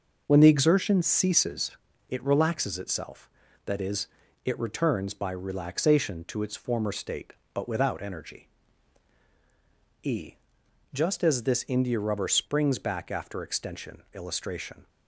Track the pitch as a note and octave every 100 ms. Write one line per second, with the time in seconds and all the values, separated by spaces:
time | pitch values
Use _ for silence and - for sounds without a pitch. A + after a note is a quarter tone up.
0 | _ _ - D3 D#3 C#3+ D#3 F#3+ - G3
1 | - - F#3 F#3 - - - - _ _
2 | _ B2+ C3+ C#3+ D#3+ E3+ - - F#2 -
3 | - - - _ _ _ - G2 F#2+ G#2
4 | - _ _ _ - A#2+ A2+ - E3 G#2
5 | G2 - F#2+ F#2 F#2+ F#2 F2 - D3+ D3+
6 | - E2+ E2 G#2+ G#2 - - A#2+ G#2+ -
7 | - D#2 - - _ G#2 - A2 C3 E2+
8 | G2+ E2+ D#2 - _ _ _ _ _ _
9 | _ _ _ _ _ _ _ _ _ _
10 | C#3+ A2+ D#2+ _ _ _ _ _ _ C3+
11 | E3+ - E3+ C3 A#2 B2 - B2+ B2 A#2
12 | G#2+ G#2 F#2 - - D3 D3 C3 A2 F2+
13 | - F#2 - G2 E2 - G#2 F2 - -
14 | _ G2 F2 - G2+ F2 - - E2 _